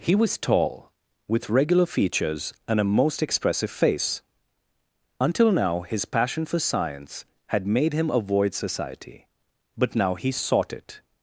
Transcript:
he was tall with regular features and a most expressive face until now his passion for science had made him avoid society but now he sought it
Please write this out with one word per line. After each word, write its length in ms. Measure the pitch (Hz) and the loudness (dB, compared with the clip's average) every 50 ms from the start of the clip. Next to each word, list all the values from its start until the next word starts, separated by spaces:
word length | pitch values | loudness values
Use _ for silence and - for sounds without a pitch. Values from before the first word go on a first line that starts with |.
| - | 2
he 120 | - 185 | 2 2
was 240 | 208 226 208 - - | 4 2 2 0 -2
tall 520 | - - 113 90 82 73 67 - - _ _ _ _ _ _ _ _ | 0 2 4 4 4 0 -2 -10 -18 _ _ _ _ _ _ _ _
with 240 | - 110 113 - - | -2 -2 -2 0 2
regular 340 | 107 127 151 151 175 180 180 | 2 2 2 4 2 2 2
features 680 | - - 131 101 90 - - 87 78 78 76 - - - _ _ - | 2 2 0 0 0 0 -2 -2 -2 -4 -4 -6 -10 -12 _ _ -2
and 100 | 113 107 | 0 0
a 60 | 104 | 2
most 360 | 101 101 117 135 156 - - | 2 2 2 2 2 0 -2
expressive 480 | 156 - - - - 95 85 - 110 104 | -4 -2 -2 0 0 0 0 0 -4 -6
face 520 | - - 175 139 82 76 - - - - _ _ _ _ _ _ _ _ _ _ _ _ _ _ _ _ _ _ _ _ | 0 2 2 2 2 0 -4 -6 -6 -8 _ _ _ _ _ _ _ _ _ _ _ _ _ _ _ _ _ _ _ _
until 320 | 127 151 170 - 233 226 | 0 0 4 4 4 4
now 300 | 196 143 101 90 85 90 | 4 2 2 0 0 -2
his 240 | 87 - 113 104 - | -4 -4 -4 -6 -4
passion 400 | _ - 117 120 123 - 156 160 | _ 0 0 0 0 -2 -6 -4
for 120 | - - | -2 -2
science 680 | 170 - - - 101 85 78 71 71 71 - - - - _ _ _ _ | -2 -2 -2 -2 -2 -2 -4 -6 -10 -14 -14 -16 -16 -18 _ _ _ _
had 200 | - - 104 95 | -4 -2 -2 0
made 240 | 98 107 123 151 160 | 0 0 2 2 0
him 180 | 147 156 165 156 | 0 -2 -2 0
avoid 440 | - 123 104 95 101 101 101 101 - | 0 0 0 2 0 2 2 0 -2
society 760 | - 113 95 - - 80 65 67 - - 60 60 - _ _ _ _ _ _ _ _ _ _ _ | -4 -6 -6 -4 -6 -6 -8 -8 -14 -16 -18 -18 -20 _ _ _ _ _ _ _ _ _ _ _
but 200 | 117 127 120 - | -2 -2 0 2
now 180 | 117 101 92 92 | 0 0 0 0
he 160 | 87 - 131 | -2 -4 -4
sought 400 | 131 - - - 131 104 90 - | -2 -2 0 2 2 2 2 0
it 300 | - 62 _ - - - _ _ _ _ | -6 -12 _ -18 -20 -20 _ _ _ _